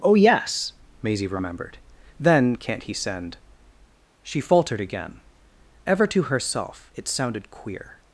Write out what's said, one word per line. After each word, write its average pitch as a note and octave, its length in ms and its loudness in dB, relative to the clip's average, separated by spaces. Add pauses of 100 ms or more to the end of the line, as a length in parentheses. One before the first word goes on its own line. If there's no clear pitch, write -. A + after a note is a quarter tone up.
Oh G3+ 140 6
yes, - 580 4 (280)
Maisie G#2 260 -2
remembered. F2+ 500 -6 (420)
"Then C#3 360 4
can't - 280 -8
he G#2 100 -8
send" F2+ 440 -8 (880)
She - 180 -6
faltered D#3 400 2
again; F#2 400 -10 (640)
ever F#3+ 220 2
to F#3 160 0
herself - 720 -4
it - 120 -10
sounded A#2 420 -6
queer. - 520 -14 (120)